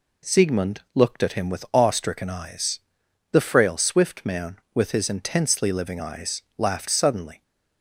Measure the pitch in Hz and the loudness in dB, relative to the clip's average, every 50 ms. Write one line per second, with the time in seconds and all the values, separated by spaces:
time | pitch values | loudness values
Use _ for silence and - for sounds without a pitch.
0 | _ _ _ _ _ - - 190 185 156 127 101 92 98 101 - _ _ _ 131 | _ _ _ _ _ 0 4 4 4 4 4 0 0 -2 -4 -8 _ _ _ 4
1 | 123 - _ _ 98 87 - 107 90 90 92 87 - - - 127 120 110 - - | 4 4 _ _ -2 -2 -2 -4 -4 -4 -6 -6 -6 0 2 4 4 4 2 -2
2 | - 95 85 - 95 92 92 90 82 80 - - - - - - _ _ _ _ | -4 -6 -6 -6 -8 -8 -8 -8 -10 -14 -10 -8 -6 -6 -6 -8 _ _ _ _
3 | _ _ _ _ _ _ - 165 - - - 131 110 92 82 - - - - 180 | _ _ _ _ _ _ 2 2 2 6 4 4 4 4 2 -2 -4 0 2 2
4 | 180 - - - _ 104 92 87 87 85 90 _ _ _ _ 123 104 - - 110 | 2 2 -2 -10 _ -6 -6 -6 -6 -8 -12 _ _ _ _ -2 0 0 0 -2
5 | 95 - 101 92 - - - 170 165 - - - 110 101 95 92 90 80 90 87 | -2 -2 -6 -6 -8 -2 -2 -2 0 0 -2 0 0 0 0 -2 -4 -6 -6 -8
6 | 82 78 76 82 85 - - - _ _ _ - 107 101 95 - - - - - | -8 -10 -10 -10 -10 -10 -10 -10 _ _ _ -2 -2 -2 -2 -4 -6 -4 -2 0
7 | - 147 123 98 82 76 - _ _ _ _ _ _ _ _ _ | 0 0 0 -2 -10 -10 -14 _ _ _ _ _ _ _ _ _